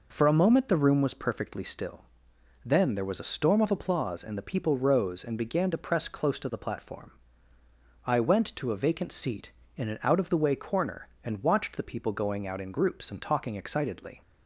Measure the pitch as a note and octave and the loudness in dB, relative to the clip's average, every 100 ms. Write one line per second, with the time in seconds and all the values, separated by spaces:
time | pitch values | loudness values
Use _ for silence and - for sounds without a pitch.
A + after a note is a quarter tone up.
0 | _ - D3 D#3 G3 B3+ - E3+ C#3+ C#3+ | _ 2 4 6 8 6 6 4 6 6
1 | C#3 - - - G#2 A2 F2+ - F2+ F#2 | 2 0 -4 -2 -6 -6 -6 -6 -8 -10
2 | - _ _ _ _ _ A#2+ D3+ E3 G2 | -20 _ _ _ _ _ 2 4 4 0
3 | F#2+ F#2 - - D3+ G#3+ G#3+ G#3 - F3 | -2 -4 -6 0 2 4 2 0 0 0
4 | G#2+ F2 A2 G#2 - F#3 E3 C3+ C3+ C3 | -2 -4 -6 -8 -4 -2 0 2 4 4
5 | G2 F2+ A#2+ A2+ A#2 E3+ F#3 E3+ - E3+ | 2 -4 -6 -4 -2 0 0 -2 -2 -2
6 | - - D3 C3+ B2+ A2+ - G#2 - F2 | -2 -2 -2 -2 -6 -6 -6 -8 -10 -14
7 | - - _ _ _ - _ _ _ _ | -14 -20 _ _ _ -20 _ _ _ _
8 | - A#2+ A#2 G#3 A3 - B2 G2+ C#3 E3 | 0 2 4 2 2 -4 -4 0 0 -2
9 | F3 - C#3 G#2 - _ - - A2 G#2+ | -2 -2 -2 -4 -10 _ -20 -6 -6 -2
10 | B2 E3+ F3+ E3 D3+ C3+ - F#3+ C#3 E2+ | 2 2 2 0 2 0 -2 -2 -2 -8
11 | - - A#2 G#2 C3+ G#3 - - - A#2 | -16 -12 -8 -2 0 0 -2 -8 -8 -6
12 | A2+ G#2 G#2 G2+ G2 F#2+ F#2+ F#2+ F#3 - | -4 -2 -2 -2 -6 -6 -6 0 0 0
13 | - G2 - D3 - G2+ - D3 C#3 F2 | -8 -8 -4 -4 -2 -8 -4 -2 -2 -6
14 | - - _ _ | -12 -16 _ _